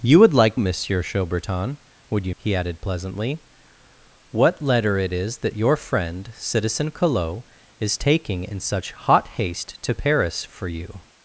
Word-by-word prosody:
"You 140 +9 +9
would 225 -6 +10
like 110 -3 +6
Monsieur 95 -3 0
Chaubertin, 90 +6 -3 0.3
would 105 -3 -1
you?..." 90 - -3
he 105 -3 -1
added 90 -2 -4
pleasantly, 95 - -5 0.9
"what - - +3
letter 115 -7 +2
it 95 -1 -1
is 95 +7 -3
that - - -3
your 120 +8 +4
friend, 95 - -4
Citizen 110 +6 -1
Collot, 115 - -1 0.3
is 105 0 0
taking 140 - +1
in 100 0 -8
such - - -3
hot - - +4
haste 85 -1 -5
to - - -1
Paris - - +1
for 90 - -8
you.... 85 +3 -10
100 Hz, 155 wpm, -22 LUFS, 90-120 Hz, 0.9 s, would